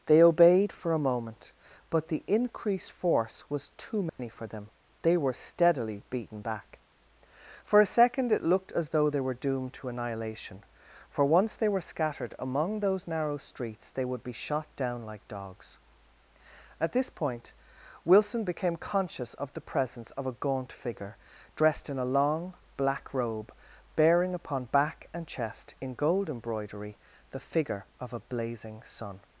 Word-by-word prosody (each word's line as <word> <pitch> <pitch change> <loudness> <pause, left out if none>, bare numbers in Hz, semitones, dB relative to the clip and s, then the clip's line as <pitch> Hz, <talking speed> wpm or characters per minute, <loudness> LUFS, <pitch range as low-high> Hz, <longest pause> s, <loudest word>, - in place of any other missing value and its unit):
They 155 +2 +10
obeyed 175 +4 +8
for 165 -2 -2
a 155 -3 +1
moment, 115 -3 -3 0.4
but 160 -1 +1
the 160 -3 -3
increased 215 -3 0
force 115 -11 0
was 145 -1 -3
too 215 - -2
many 145 -9 -6
for 115 0 -10
them; 105 0 -11 0.3
they 165 +1 +5
were 140 -7 +1
steadily 125 -10 +2
beaten 115 -4 -6
back. 110 -1 -7 0.8
For 210 - +6
a 210 - +9
second 240 +3 +5
it - - +4
looked 185 +2 +2
as 165 -4 -1
though 150 -1 +3
they 145 - 0
were 130 -1 -1
doomed 130 0 -2
to 130 - -7
annihilation, 115 -4 -5 0.4
for 145 - +1
once 175 +10 +5
they 220 - +2
were 195 -4 0
scattered 155 -2 -2
among 150 +11 -1
those 190 -3 0
narrow 155 -3 -1
streets 115 -5 -7
they 130 - -2
would 125 -1 -4
be 125 - -6
shot 150 +6 -2
down 120 -3 -3
like 110 -1 -12
dogs. 100 -2 -10 1.0
At 165 - 0
this 255 +1 +2
point 125 -6 -4 0.5
Wilson 205 +6 +6
became 175 -2 -1
conscious 170 - -2
of 140 0 -7
the - - -7
presence 130 -5 -2
of 135 - -4
a 130 - -1
gaunt 130 0 -2
figure, 110 -3 -8 0.4
dressed 155 -1 +3
in 135 - -3
a 125 0 -1
long, 155 +6 +1 0.2
black 135 0 -1
robe, 115 -5 -3 0.4
bearing 175 +3 +5
upon 140 -7 -4
back 140 +5 +1
and 170 -1 -6
chest 115 -6 -4
in 130 -1 -6
gold 170 +9 +1
embroidery 105 -6 -6 0.3
the - - -7
figure 140 -11 -2
of 125 0 -8
a 120 - -4
blazing 115 -3 -6
sun. 100 -5 -3
140 Hz, 165 wpm, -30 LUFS, 120-170 Hz, 1.0 s, They